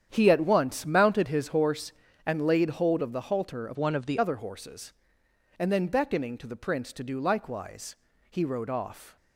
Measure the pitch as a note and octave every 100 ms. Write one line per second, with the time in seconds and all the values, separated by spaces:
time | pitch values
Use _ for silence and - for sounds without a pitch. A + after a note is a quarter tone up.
0 | _ - G#3 D#3 D#3+ G#3 C3 - D#3 E3+
1 | G#3 G#3 C3+ D3+ C3+ D#3 D3+ D3+ - _
2 | _ _ - D#3+ D3+ E3 E3 D3 F3 E3
3 | C3+ B2 - G3 - B2 A2+ C3 D3+ D3+
4 | B2 D3 G3+ B2 G#2 F#2+ - C#2 - _
5 | _ _ _ _ _ - F3+ G3 F3+ B3
6 | C#4+ F3 B2 A#2+ A#2+ A#2 - D3 A#2+ -
7 | B2+ C3+ D#3 G#3+ - A2 F#2 G2+ - -
8 | _ _ _ - D#3 B2+ A2+ B2+ G#2 -
9 | - _ _